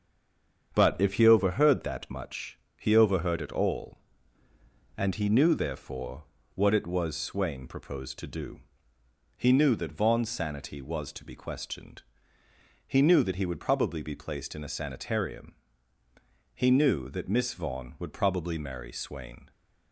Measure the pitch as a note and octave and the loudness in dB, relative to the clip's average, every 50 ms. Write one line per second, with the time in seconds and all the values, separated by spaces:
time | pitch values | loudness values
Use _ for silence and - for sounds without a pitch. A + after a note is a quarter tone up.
0 | _ _ _ _ _ _ _ _ _ _ _ _ _ _ - G#2+ G2+ E2+ - - | _ _ _ _ _ _ _ _ _ _ _ _ _ _ 2 4 4 4 4 2
1 | F#2+ G2 - - A2+ A2+ A2+ G#2 G2 F2+ F2 A2 D3 D3+ C3 E2+ - C#2 C2+ B1+ | 0 0 4 6 8 8 8 8 6 0 2 4 4 4 4 2 0 -6 -6 -6
2 | - _ - C2 A#1+ - - - - - - _ _ _ _ _ - A2 G#2+ A2 | -8 _ -10 -10 -10 -10 -12 -12 -12 -14 -16 _ _ _ _ _ 0 4 6 6
3 | A2 G2 G2 E2+ E2 F2+ E2+ D#2+ D#2 - - - G2+ G2 D2+ A#1 G1+ G1+ - _ | 6 6 4 0 2 0 -2 -2 -4 -6 -2 -2 0 0 -2 -4 -8 -12 -18 _
4 | _ _ _ _ _ _ _ _ _ _ _ _ _ - _ _ _ _ _ - | _ _ _ _ _ _ _ _ _ _ _ _ _ -20 _ _ _ _ _ -2
5 | G2 G2 F#2 G#2 G#2 G2+ G#2 B2 D3+ F3 D#3 G#2+ F2 C#2+ C2+ - - - C2+ B1+ | -2 -2 0 0 0 2 4 4 4 4 2 2 0 -4 -4 -8 -10 -10 -8 -6
6 | B1+ B1 C2 C#2+ - _ _ _ _ _ _ - G2+ G2+ G#2 G#2 - F2 F2 F2+ | -6 -8 -8 -12 -14 _ _ _ _ _ _ 0 2 2 2 2 0 0 -2 0
7 | E2+ E2 D2+ - - - - G2 F#2+ D#2+ C#2 C2 C2 - - C#2+ - - C#2+ C2+ | 0 0 -4 -6 -10 -6 -4 -2 -2 -2 -4 -6 -10 -10 -12 -12 -10 -8 -8 -8
8 | C2 C2 - - - C#2+ D2+ D#2+ D2 A#1 A1+ A#1+ - _ _ _ _ _ _ _ | -8 -10 -10 -12 -12 -8 -6 -6 -8 -8 -10 -14 -18 _ _ _ _ _ _ _
9 | _ _ _ _ _ _ _ _ - B2+ B2+ C3+ D3+ C#3+ A#2 E2+ E2 D#2+ D#2+ E2 | _ _ _ _ _ _ _ _ 2 4 4 6 4 4 2 2 -2 -8 -2 0
10 | G#2 A2+ A#2 A#2 A#2 A2 - - E2+ D#2 D2 C#2 - - D2+ C#2+ C2 C#2+ E2 D#2 | 2 2 4 2 0 -4 -4 -4 -4 -4 -4 -8 -8 -10 -10 -10 -6 -4 -4 -4
11 | D2+ - - - - C#2+ C2 - - - D2 - - - - - - - - - | -4 -6 -12 -14 -14 -14 -16 -10 -8 -8 -8 -8 -8 -10 -12 -12 -12 -18 -20 -20
12 | _ _ _ _ _ _ _ _ _ _ _ _ _ _ _ _ _ _ - C3+ | _ _ _ _ _ _ _ _ _ _ _ _ _ _ _ _ _ _ 2 4
13 | C#3 D#3+ F3+ D#3 A#2 F#2+ F2+ F#2+ G2 F2 F2 D#2+ - - C#3 C3+ B2 F#2+ F2 D#2+ | 6 6 6 4 4 0 -2 -2 -2 -4 -4 -4 -2 -2 0 0 0 -2 -2 -6
14 | C#2+ D2+ D2 - - - D2+ C#2+ B1+ - - D#2 D2+ C#2+ - - D#2 C#2+ C2 - | -6 -6 -8 -8 -6 -6 -6 -6 -6 -8 -8 -8 -8 -8 -6 -6 -6 -6 -6 -10
15 | - - A2+ A2 F#2+ C#2+ A#1 A1+ - - - _ _ _ _ _ _ _ _ _ | -6 -4 -2 -2 -2 -4 -6 -12 -16 -20 -20 _ _ _ _ _ _ _ _ _
16 | _ _ _ _ _ _ _ _ _ _ _ - B2+ B2+ B2+ C3+ D3+ C3+ F2+ C#2 | _ _ _ _ _ _ _ _ _ _ _ 0 4 4 4 6 6 4 2 0
17 | B1+ C2+ D#2 F#2+ - - G2+ B2 B2 - - F2+ E2+ C#2+ B1+ C2 B1+ A#1+ C2+ - | -4 -6 -6 -6 -4 0 -2 0 -2 -2 -6 -6 -6 -4 -4 -6 -8 -12 -10 -10
18 | F2 D#2 - - G#2 G2 F2+ F2+ D#2+ E2+ E2 D#2+ D2 C#2 C2 B1 A#1+ A#1 - - | -10 -10 -4 0 0 0 0 0 -4 -4 -4 -4 -6 -6 -8 -10 -10 -12 -12 -12
19 | - - D2 C2+ B1 A#1 A#1+ A#1+ - - _ _ _ _ _ _ _ _ | -12 -10 -10 -10 -10 -12 -14 -18 -20 -20 _ _ _ _ _ _ _ _